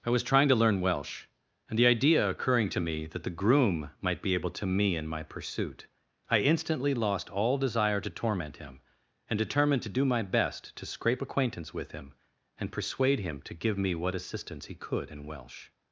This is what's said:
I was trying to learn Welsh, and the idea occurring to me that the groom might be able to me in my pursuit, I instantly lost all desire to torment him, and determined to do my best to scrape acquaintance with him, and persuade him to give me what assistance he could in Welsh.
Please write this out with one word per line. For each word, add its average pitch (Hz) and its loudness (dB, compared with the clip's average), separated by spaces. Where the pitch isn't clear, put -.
I 120 -2
was 120 2
trying 139 6
to 135 6
learn 110 4
Welsh, 85 -2
and 110 -2
the 120 6
idea 123 4
occurring 110 2
to - -2
me 80 -2
that 82 -8
the 87 -6
groom 95 4
might 90 0
be 95 2
able 90 0
to 87 -6
me 95 2
in 80 -2
my 78 -4
pursuit, 85 -6
I 113 2
instantly 143 2
lost 104 0
all 113 0
desire 107 2
to 104 -6
torment 92 -2
him, 67 -14
and 117 -2
determined 143 2
to - -8
do 127 0
my 123 0
best 95 -2
to - -10
scrape - -2
acquaintance 131 -2
with 80 -6
him, 71 -10
and 98 -4
persuade 131 0
him 78 -4
to - -12
give 98 0
me 95 0
what 90 -2
assistance - -8
he 85 -10
could 82 -4
in 73 -10
Welsh. 69 -12